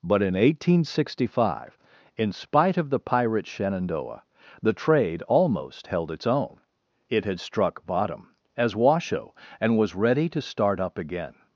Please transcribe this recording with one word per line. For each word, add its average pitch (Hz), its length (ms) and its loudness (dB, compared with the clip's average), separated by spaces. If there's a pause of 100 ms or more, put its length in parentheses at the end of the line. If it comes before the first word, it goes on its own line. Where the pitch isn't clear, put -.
But 98 200 2
in 92 120 0
eighteen 160 480 2
sixty - 480 -2
five, 71 460 -2 (400)
in 110 140 0
spite 165 440 2
of 156 140 -2
the 135 100 0
pirate 113 460 0
Shenandoah, 87 800 -4 (360)
the 110 140 2
trade 98 540 2
almost 117 600 0
held 85 220 -2
its 78 160 -8
own; 127 320 -2 (500)
it 107 160 0
had 95 160 -4
"struck - 460 -2
bottom," 92 480 -4 (240)
as 120 180 0
Washoe, 117 600 0 (240)
and 113 180 2
was 110 160 2
ready 120 360 2
to 156 120 -4
start 101 380 -2
up 92 180 -4
again. 85 380 -8 (200)